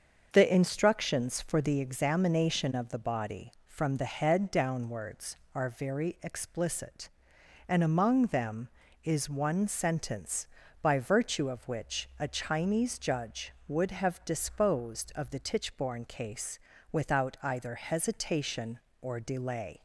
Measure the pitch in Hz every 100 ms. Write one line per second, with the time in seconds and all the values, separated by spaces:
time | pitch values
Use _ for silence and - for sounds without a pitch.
0 | _ _ _ 196 196 180 180 - 208 220
1 | - 139 123 - - 160 147 139 131 131
2 | 143 165 185 160 165 - 143 127 117 117
3 | 120 113 107 98 117 - _ - 147 135
4 | 123 - 151 180 202 175 131 127 117 117
5 | 107 - - - - 143 127 120 135 139
6 | 165 - 165 - - - 170 - - -
7 | - _ _ - - - - 180 165 160
8 | 214 262 240 135 117 110 123 - - -
9 | - 151 139 139 147 175 208 - 175 165
10 | - 107 - - - - - - 156 139
11 | 120 208 240 - 135 123 - 117 - -
12 | - - 151 - - 160 180 214 240 -
13 | - 127 113 - - - - 147 185 185
14 | 185 - - 160 - - 208 139 120 110
15 | - - 139 - - 220 - - 131 120
16 | 117 - 113 - - - - - - 160
17 | - 139 131 - 143 127 123 120 - 160
18 | - - - 160 139 - 113 117 _ _
19 | 127 120 113 131 127 120 95 73